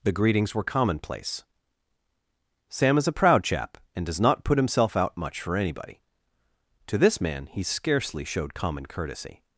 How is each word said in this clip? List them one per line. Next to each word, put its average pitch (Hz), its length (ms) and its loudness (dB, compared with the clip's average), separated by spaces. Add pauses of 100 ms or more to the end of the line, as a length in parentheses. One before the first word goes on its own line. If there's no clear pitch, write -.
The 104 80 2
greetings 104 440 2
were 107 80 -2
commonplace. - 800 -2 (1300)
Sam 139 280 4
is 147 100 2
a 170 40 0
proud 151 320 6
chap 64 340 -4 (180)
and 92 80 -4
does 80 160 -4
not 123 240 4
put 143 140 2
himself 120 400 2
out 92 180 0
much 82 260 -8
for 87 140 -4
anybody. 92 460 -4 (880)
To 104 100 -2
this 190 240 4
man 73 280 -4
he 95 140 -6
scarcely - 600 -4
showed 76 300 -6
common 71 320 -6
courtesy. - 580 -12 (140)